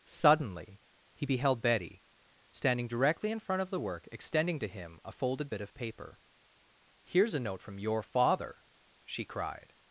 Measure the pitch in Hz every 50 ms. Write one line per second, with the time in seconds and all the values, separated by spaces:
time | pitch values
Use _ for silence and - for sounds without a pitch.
0 | _ - - - - 151 156 156 147 104 90 85 78 - 98 - _ _ _ _
1 | _ _ _ - 143 135 135 120 135 139 131 117 113 120 120 107 87 - - -
2 | _ _ _ _ _ _ _ _ _ _ - - - 135 127 120 120 113 120 117
3 | 131 147 165 - - 214 226 220 - - 190 185 190 185 190 175 117 98 87 85
4 | - - - - - - - 156 165 175 170 143 120 95 90 101 87 82 82 85
5 | - 95 - - 135 127 131 131 147 139 110 98 104 - _ - 123 113 - -
6 | - - - - _ _ _ _ _ _ _ _ _ _ _ _ _ _ _ _
7 | _ - - 175 214 233 185 139 123 107 95 92 - - 98 98 101 110 110 110
8 | 107 - - 123 123 143 180 - 82 - - - _ _ _ _ _ _ _ _
9 | _ - - - 107 - - 101 87 78 71 - - - _ _ _ _